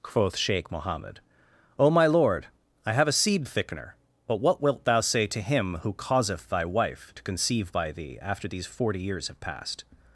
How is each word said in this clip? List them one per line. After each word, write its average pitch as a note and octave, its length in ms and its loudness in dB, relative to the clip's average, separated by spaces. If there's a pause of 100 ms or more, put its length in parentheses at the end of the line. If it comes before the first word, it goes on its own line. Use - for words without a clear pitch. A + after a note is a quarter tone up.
Quoth G2+ 320 2
Shaykh - 360 -2
Mohammed, D#2+ 480 -6 (580)
"O C#3 120 6
my E3 180 6
lord, C3+ 400 4 (380)
I A2 80 0
have C#3+ 140 4
a D3 40 0
seed G3 340 2
thickener, E2 480 -6 (340)
but A#2 100 0
what D3+ 240 2
wilt C#3 240 0
thou A#2 160 6
say A2 260 2
to G#2+ 140 -6
him G2 420 0
who G#2 100 -2
causeth G#2+ 560 -2
thy F2 160 0
wife F2+ 500 -2
to - 80 -18
conceive G2+ 480 -2
by E2 200 -2
thee D2 300 -10
after G2 260 -6
these F2+ 180 -6
forty G#2+ 340 -2
years F#2 280 -6
have - 120 -14
passed?" - 440 -10 (320)